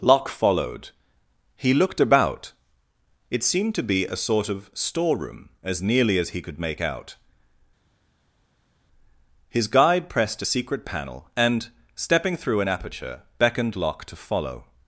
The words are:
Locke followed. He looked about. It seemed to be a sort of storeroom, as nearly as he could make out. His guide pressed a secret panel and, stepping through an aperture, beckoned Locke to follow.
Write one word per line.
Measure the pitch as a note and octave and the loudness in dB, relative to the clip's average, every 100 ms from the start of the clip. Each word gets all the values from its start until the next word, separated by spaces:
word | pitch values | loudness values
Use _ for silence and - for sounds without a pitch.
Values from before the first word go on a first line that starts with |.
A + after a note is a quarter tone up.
Locke | A#2 C3+ - | 6 4 4
followed. | - G#2+ F2+ C2 A#1 - _ _ _ _ _ _ | 0 2 2 -2 -8 -16 _ _ _ _ _ _
He | _ C3 | _ 0
looked | C3+ F#3 - | 2 2 2
about. | B2+ C3+ E2 - - _ _ _ _ _ _ _ _ | 4 4 2 -4 -16 _ _ _ _ _ _ _ _
It | A#2+ | -4
seemed | - F3 A3 | 0 0 0
to | G#3+ | -2
be | A2+ F#2+ | 0 0
a | F#2 | 0
sort | - - G#2+ G2+ | -4 0 0 0
of | G2 - | -6 -8
storeroom, | - - E3 E3+ A#2+ C2 A1 - _ | -8 -6 -2 0 0 -4 -12 -20 _
as | F#2 E2+ | -6 -2
nearly | G2 B2 A#2 F#2 | 2 4 4 2
as | E2+ | 0
he | F2+ | -6
could | - D2+ | -10 -6
make | E2 D#2 | -6 -4
out. | D#2+ B1 - - _ _ _ _ _ _ _ _ _ _ _ _ _ _ _ _ _ _ _ _ _ _ _ | -6 -6 -14 -20 _ _ _ _ _ _ _ _ _ _ _ _ _ _ _ _ _ _ _ _ _ _ _
His | A#2+ G#2+ | -2 2
guide | C3+ D#3 F3+ F3+ | 4 6 4 0
pressed | C3 G#2+ - | -2 -2 -2
a | |
secret | - B2+ B2 C3 | -2 -2 -2 -8
panel | - D#2+ C2+ B1+ - - | -6 -8 -8 -12 -8 0
and, | A#2+ A#2 - _ _ | 2 0 -4 _ _
stepping | - - E3 F#3 | -12 0 0 0
through | F3+ - G#2+ | -4 0 0
an | G2 | 0
aperture, | F2+ F2+ - C2 B1 - _ | -2 -6 -10 -10 -12 -16 _
beckoned | A#2+ A#2+ A#2 | 2 2 -2
Locke | G2 D#2+ - | 0 -2 -4
to | - | -14
follow. | - - G2+ C#2 A#1+ - _ | -18 -4 -2 -2 -8 -16 _